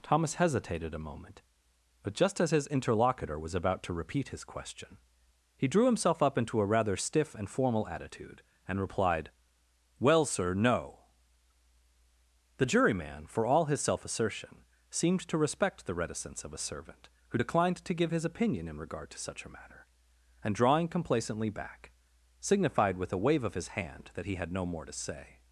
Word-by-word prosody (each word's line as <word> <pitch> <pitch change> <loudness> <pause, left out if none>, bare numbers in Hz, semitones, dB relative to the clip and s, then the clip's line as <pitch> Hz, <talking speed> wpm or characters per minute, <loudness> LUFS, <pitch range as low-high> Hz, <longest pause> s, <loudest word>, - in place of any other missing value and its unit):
Thomas 150 0 +2
hesitated 85 - 0
a 85 - -7
moment. 75 -2 -14 0.6
But 100 - -6
just 175 - +2
as 175 -3 +3
his 150 -3 +3
interlocutor 120 - +1
was 80 +1 -9
about 95 0 0
to 95 - -5
repeat 125 - -4
his - - -10
question, - - -12 0.6
he 135 - +1
drew 205 - +5
himself 185 -10 +4
up 140 - +3
into 115 -2 0
a 105 - +4
rather 110 -2 +2
stiff 155 -6 0
and 100 -4 -8
formal 120 -5 0
attitude - - -12 0.3
and 95 +1 -3
replied: 90 -5 0 0.7
"Well, 155 +6 +7
sir, 90 -7 0
no." 115 +6 +1 1.5
The - - +3
juryman, 75 -3 +2
for 115 +6 -1
all 165 +9 +5
his 145 -3 0
self - - 0
assertion, - - -4 0.2
seemed 175 - +2
to 175 -1 -2
respect 190 +6 0
the 95 - -5
reticence 85 -1 -5
of - - -14
a - - -3
servant - - -13 0.2
who - - -1
declined 175 +1 +2
to 185 +3 -4
give 170 -1 0
his 165 0 0
opinion 165 - -1
in 75 -2 -11
regard 80 -1 -10
to - - -15
such - - -8
a - - -17
matter, - - -20 0.5
and 105 - -1
drawing 145 - +5
complacently 115 -10 -1
back, 80 - -12 0.5
signified 150 - +3
with 90 +1 -6
a 95 - 0
wave 135 - +3
of 105 - -3
his - - -5
hand - - -8
that - - -8
he 100 -1 -3
had 85 -1 -6
no 95 0 -2
more 80 -5 -7
to - - -15
say. 65 -2 -9
115 Hz, 180 wpm, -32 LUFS, -, 1.5 s, Well